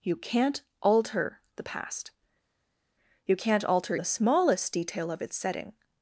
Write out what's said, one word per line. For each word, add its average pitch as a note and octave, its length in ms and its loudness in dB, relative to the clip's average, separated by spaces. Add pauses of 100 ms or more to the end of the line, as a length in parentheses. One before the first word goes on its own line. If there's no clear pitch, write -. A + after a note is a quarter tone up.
You F3 120 0
can't C4 480 0 (180)
alter A3 600 2 (160)
the - 60 -10
past. - 480 -10 (1160)
You F#3+ 100 4
can't G#3 280 0
alter F3+ 320 2
the - 80 -4
smallest B3+ 680 2
detail E3+ 380 -4
of D#3+ 120 -6
its - 140 -8
setting. F#3+ 380 -6 (280)